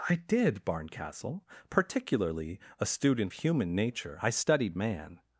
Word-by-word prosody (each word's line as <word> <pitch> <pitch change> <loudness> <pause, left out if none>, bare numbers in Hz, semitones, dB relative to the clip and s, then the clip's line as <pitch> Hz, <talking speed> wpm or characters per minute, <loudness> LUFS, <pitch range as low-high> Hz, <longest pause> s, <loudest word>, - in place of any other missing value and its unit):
"I 175 - +6
did, 215 +8 +2
Barncastle; 80 - -6 0.3
particularly 95 - 0 0.2
a - - +1
student 115 -10 +2
human 145 - 0
nature. 115 +5 -2
I 110 - +4
studied 115 - +3
man. 90 -5 -4
115 Hz, 120 wpm, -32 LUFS, -, 0.3 s, I